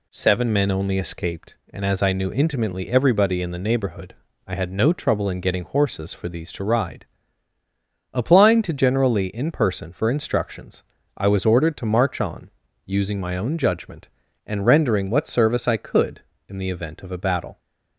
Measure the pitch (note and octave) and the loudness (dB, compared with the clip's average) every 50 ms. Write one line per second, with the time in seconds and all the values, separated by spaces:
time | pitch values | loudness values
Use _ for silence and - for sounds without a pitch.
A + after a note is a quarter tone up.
0 | _ _ - - - A2 G#2 G#2 B2 A#2 G#2+ G2+ G2 G2+ F#2+ F#2+ G2 G2 G2 F#2+ | _ _ -14 0 2 2 2 2 2 2 2 2 2 2 2 0 0 0 -2 -2
1 | F#2 - - - - F2 E2+ E2+ _ - - _ _ _ - - G2 G2 G2 F#2 | -2 -4 -6 -4 -4 -4 -4 -6 _ -20 -20 _ _ _ -8 -4 -2 -2 0 2
2 | G2+ F#2+ F#2+ F#2+ F#2+ F#2+ - B2+ D3+ D#3+ - B2 A2+ G2+ G2 F#2+ F#2 F2 A#2 C3 | 0 0 0 0 -2 -2 0 0 0 0 0 -2 -2 -2 -2 -6 -6 0 0 2
3 | C#3 C3+ A2+ G2+ G2+ F#2 F#2+ F2+ F2+ F2 F2 F2 F#2 G#2+ A#2 A#2 G#2 F#2 - E2+ | 4 4 4 2 2 2 2 -2 -2 -4 -4 -4 -2 -2 0 0 -2 -6 -6 -10
4 | F2+ F2+ - _ _ _ _ _ _ - F2+ F2+ F#2 F2 F#2 G2 A2 D3+ F3 - | -14 -14 -18 _ _ _ _ _ _ -8 -4 -4 -4 -4 0 2 2 2 2 0
5 | - C#3 A2 G2+ G2+ G2+ F2+ F#2 F2+ F#2 F2+ F2+ E2+ - - C#3 D3 C#3 - - | 0 0 0 0 0 -2 -2 0 -2 -2 -2 -2 -6 -2 0 0 0 0 -2 -10
6 | D#2 - - - - F2 E2+ E2+ D#2+ - - - G2 G#2 A#2 A#2 F#2+ F2 - - | -10 -10 -10 -8 -8 -8 -6 -8 -10 -10 -8 -6 -2 0 0 0 -2 -4 -8 -16
7 | - _ _ _ _ _ _ _ _ _ _ _ _ _ _ _ _ _ _ _ | -20 _ _ _ _ _ _ _ _ _ _ _ _ _ _ _ _ _ _ _
8 | _ _ - C3 A2+ - F3 F#3+ G3+ A3 A#3 A#3 G#3+ - D3+ C#3 C3+ B2+ C3 C3+ | _ _ -4 -4 4 6 8 8 8 8 6 4 2 -2 0 2 2 2 4 2
9 | C3+ B2+ A#2 G2+ F#2+ F#2 - A2+ C3+ E3+ - - G#2+ F#2+ - - - E2 F2+ - | 2 2 2 2 0 -2 -4 -4 -6 -6 0 0 0 0 0 -4 -12 -12 -6 -2
10 | A2 A2+ C3+ D3+ - - - F#2 D#2+ - - - - A#2 - - _ _ _ _ | -2 0 0 -2 -2 -2 -2 -2 -2 -4 -10 -16 -16 -18 -20 -20 _ _ _ _
11 | _ _ _ - G2 G#2 G#2 G2 - A2+ A2 B2+ D3+ E3 D#3+ - - G#2+ G#2+ A#2 | _ _ _ -2 2 2 2 4 4 4 4 4 4 2 0 -2 -2 2 2 2
12 | C3 C3+ - - A2 E2+ - - - - _ _ _ _ _ _ _ - F#2+ G2 | 2 2 0 -4 -4 -4 -4 -8 -16 -20 _ _ _ _ _ _ _ -2 0 0
13 | G2+ F#2+ G#2 G2 F#2 F2 F2+ F2+ G2+ B2+ D#3+ D#3+ C#3+ G#2 F2 E2 - - D#2 D#2 | 0 0 -2 -4 -2 -4 -4 -2 -2 -4 -2 0 0 0 0 -2 -8 -16 -16 -18
14 | - _ _ _ _ _ _ _ _ - G#2+ G2+ G2 A2+ C3+ D#3+ D#3 C3 A2 G2+ | -20 _ _ _ _ _ _ _ _ -6 -4 0 4 4 4 4 4 2 2 0
15 | G2 F#2+ G#2+ C#3 - - - B2 A2+ A2 A#2+ A#2 - - A2+ A2+ - - - F#3 | 0 2 0 0 -2 0 2 2 2 2 2 0 0 0 -2 -2 -4 0 0 0
16 | A2 - - - _ _ _ _ _ - G#2+ F#2+ F#2+ F#2+ F#2 E2+ E2+ D#2 E2 - | 0 0 -4 -14 _ _ _ _ _ -10 -8 -4 -4 -4 -4 -4 -6 -10 -8 -12
17 | - F2+ F#2 F2+ F2+ F#2+ F2+ F2 - - - _ _ _ _ _ _ _ _ | -8 -8 -8 -4 -2 -2 -2 -2 -4 -8 -16 _ _ _ _ _ _ _ _